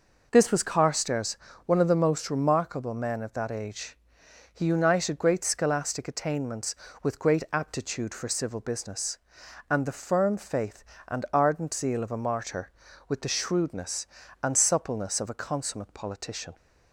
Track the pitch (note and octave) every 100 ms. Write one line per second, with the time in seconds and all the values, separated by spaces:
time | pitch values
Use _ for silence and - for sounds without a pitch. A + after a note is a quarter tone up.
0 | _ _ _ A#3+ - G#3 - E3+ D#3+ D3
1 | - A#2+ G#2+ - - - - F3 F3 E3+
2 | D#3+ D3+ - C#3 C#3+ D#3 E3 C#3+ B2 A2+
3 | A#2+ A#2 A2 B2 A2+ A2 G#2+ G#2 - -
4 | _ _ - - - - E3 E3 E3 F3+
5 | E3+ D3+ E3+ F3+ - - D3+ D3 C#3+ -
6 | C#3 - D#3+ D3 B2+ A2+ - - - -
7 | C#3+ - D#3 D#3 D#3+ D#3 D3+ - - -
8 | A2+ - A#2 - A#2 A#2 A2+ A#2 - A2+
9 | - - _ - - - - D3 C#3 -
10 | - F3+ G3 G#3 - C3+ G#2+ - - -
11 | - B2+ - C#3+ D3 D#3 D#3+ - C3+ A#2+
12 | A2 A#2 A#2 A#2 - F#2 - _ - -
13 | _ C#3 C3+ - - F3+ E3 F#2+ F2+ -
14 | - - - - C3+ C3 - D#3+ - A2+
15 | G2 - A2 A2+ - C#3+ - G#2+ G2+ -
16 | G#2 G2 - A2 - E2+ _ _ _